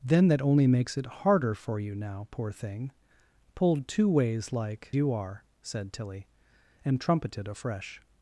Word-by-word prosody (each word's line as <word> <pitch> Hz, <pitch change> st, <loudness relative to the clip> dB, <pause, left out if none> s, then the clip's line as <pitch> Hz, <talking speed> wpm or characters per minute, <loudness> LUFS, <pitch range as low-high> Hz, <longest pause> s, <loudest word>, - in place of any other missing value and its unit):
"Then 165 Hz, +8 st, +7 dB
that 145 Hz, -3 st, +4 dB
only 140 Hz, 0 st, +6 dB
makes 125 Hz, +1 st, +3 dB
it 135 Hz, -, -3 dB
harder 165 Hz, -, +2 dB
for 105 Hz, +1 st, -6 dB
you 105 Hz, -1 st, -7 dB
now, 100 Hz, 0 st, -9 dB
poor 110 Hz, -3 st, -6 dB
thing, 115 Hz, +4 st, -9 dB, 0.6 s
pulled 165 Hz, -8 st, +2 dB
two 215 Hz, -1 st, +3 dB
ways 115 Hz, -, +1 dB
like, 110 Hz, -1 st, -6 dB
you 140 Hz, -1 st, +2 dB
are," 100 Hz, -2 st, -6 dB, 0.2 s
said 100 Hz, -4 st, -8 dB
Tilly, 100 Hz, -3 st, -10 dB, 0.6 s
and 130 Hz, -2 st, +1 dB
trumpeted 145 Hz, -, -1 dB
afresh. 105 Hz, -1 st, -8 dB
120 Hz, 160 wpm, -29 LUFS, 105-140 Hz, 0.6 s, Then